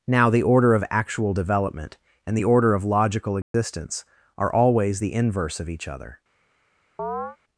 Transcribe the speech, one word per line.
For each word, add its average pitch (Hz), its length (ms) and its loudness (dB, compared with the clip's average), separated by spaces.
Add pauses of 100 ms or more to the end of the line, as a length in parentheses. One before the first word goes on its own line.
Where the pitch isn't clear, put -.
Now 123 220 4
the 117 140 4
order 123 300 6
of 104 160 2
actual 107 440 -2
development 95 680 -2 (280)
and 107 120 -2
the 107 100 0
order 117 300 4
of 95 100 -2
logical 104 520 0
existence - 680 -6 (320)
are 98 160 -2
always 110 480 2
the 104 140 -4
inverse 101 480 -2
of 80 80 -8
each 82 180 -10
other. 64 320 -14 (1400)